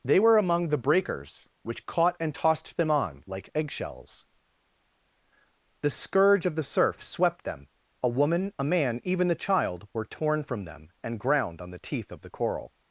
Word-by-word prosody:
They - - +5
were 225 +3 +7
among 175 -4 +2
the 150 - +2
breakers 135 - -1
which 115 +1 -7
caught 175 +1 +2
and 155 -2 -1
tossed 160 +2 0
them 160 -2 +1
on 90 - 0
like 95 0 -9
eggshells. 145 - -5 1.5
The 145 - +2
scourge 195 +4 +4
of 175 -4 0
the 160 - -1
surf - - +2
swept - - +1
them; 70 0 -7 0.3
a 125 - +3
woman, 165 +10 +1
a 140 - -1
man 140 -7 +1
even 180 -1 +1
the 170 - +3
child, 105 - 0
were 110 -1 -2
torn 155 +5 -1
from 120 -8 -6
them 80 +1 -15
and 115 -1 -5
ground 90 - 0
on 90 - -10
the 90 - -11
teeth - - -5
of - - -13
the - - -14
coral. - - -4
150 Hz, 180 wpm, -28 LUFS, 110-175 Hz, 1.5 s, were